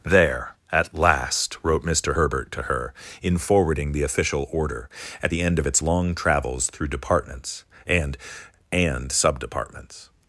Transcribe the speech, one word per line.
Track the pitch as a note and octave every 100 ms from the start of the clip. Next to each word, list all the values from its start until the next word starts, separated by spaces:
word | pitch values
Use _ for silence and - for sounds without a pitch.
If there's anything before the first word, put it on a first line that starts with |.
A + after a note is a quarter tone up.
"There! | - F#2 D#2+ - - - _
At | D#2+ -
last!" | D#2+ E2+ C#2+ B1+ - - -
wrote | E2 D#2
Mister | D#2+ D#2 -
Herbert | D2+ D2 C2 A#1
to | -
her, | - B1+ B1 - - -
in | F2+ F2
forwarding | - G2+ D#2+ D#2+ D2
the | D2
official | D2 - D#2 D2 C#2
order | D#2+ D2 A#1+ A#1 - - -
at | -
the | E2
end | F2 E2+
of |
its | C#2+ -
long | D#2 F2 F2 E2+
travels | E2+ D2 B1 B1+ -
through | - D2+
departments | C#2 - F2+ - C2 - - _ - -
and | E2+ C#2+ C#2 - - - _ _
and | F2+ E2+ B1+ C2
sub | - D#2+ C2+
departments. | B1+ C2 A1+ - - - - _